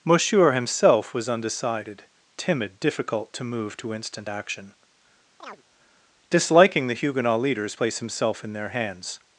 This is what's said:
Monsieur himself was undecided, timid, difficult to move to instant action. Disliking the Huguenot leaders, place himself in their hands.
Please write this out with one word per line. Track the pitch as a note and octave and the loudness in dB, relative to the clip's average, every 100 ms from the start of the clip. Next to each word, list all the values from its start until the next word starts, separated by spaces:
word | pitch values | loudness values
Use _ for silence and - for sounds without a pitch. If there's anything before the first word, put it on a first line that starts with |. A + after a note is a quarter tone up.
Monsieur | D#3+ E3+ - G#3 E3 | 4 4 4 6 6
himself | B2+ A#2+ - F#3+ A#2 - | 4 -2 4 6 6 2
was | B2+ A2+ | -6 -4
undecided, | A#2 A2 - B2 A2+ G#2 G2+ - _ _ | -4 -4 -4 -4 -4 -8 -16 -20 _ _
timid, | - - D3 G2+ F#2+ | -8 -2 0 -2 -2
difficult | D#3 - B2 A2 G2+ | -2 -2 -4 -4 -6
to | - | -10
move | B2 A#2+ G#2+ - | -6 -6 -6 -8
to | A2+ | -8
instant | A2 A2 - G#2+ | -8 -10 -12 -8
action. | G#2 - - G2 _ _ _ _ _ _ _ C4 G4 _ _ _ _ _ _ _ | -8 -8 -12 -12 _ _ _ _ _ _ _ -18 -18 _ _ _ _ _ _ _
Disliking | F3 - D#3+ G3 D#3+ B2+ | 0 6 8 8 6 -2
the | |
Huguenot | A#2 D3 C3 A#2+ A2+ | -2 -2 0 0 0
leaders, | C#3 A2 G#2 | 0 -2 -6
place | - A#2 - | -2 -4 -2
himself | A#2 - A#2 G#2+ | -10 -2 -2 -2
in | A2 | -10
their | G#2+ G#2 | -10 -8
hands. | A#2+ G#2+ F2+ F2+ - _ | -6 -6 -8 -14 -16 _